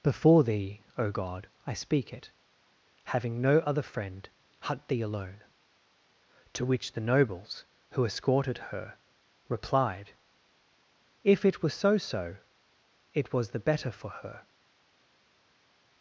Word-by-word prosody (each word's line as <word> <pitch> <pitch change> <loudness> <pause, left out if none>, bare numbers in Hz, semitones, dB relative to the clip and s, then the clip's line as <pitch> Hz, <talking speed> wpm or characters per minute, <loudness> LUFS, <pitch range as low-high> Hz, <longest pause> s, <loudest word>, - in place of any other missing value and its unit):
Before 155 +2 +8
thee, 105 -3 -3
O 115 -5 0
God, 95 -2 -6 0.2
I - - -3
speak - - -1
it, - - -14 0.8
having 120 -1 -2
no 140 +4 +6
other 150 -2 0
friend 95 -4 -8 0.3
hut - - -5
thee 125 -3 0
alone!" 105 -2 -6 1.1
To 125 - -2
which 130 -1 -1
the 115 - -5
nobles 110 -6 +1 0.3
who 125 - +3
escorted 130 +4 0
her, - - -9 0.5
replied, 110 -7 0 1.1
If 200 0 +6
it 195 - +4
were 160 -4 0
so 205 +1 +4
so, 85 - -5 0.8
it - - -2
was 120 -5 0
the 115 - -4
better 150 +2 0
for 100 - -12
her." - - -14
120 Hz, 125 wpm, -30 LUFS, 105-140 Hz, 1.1 s, Before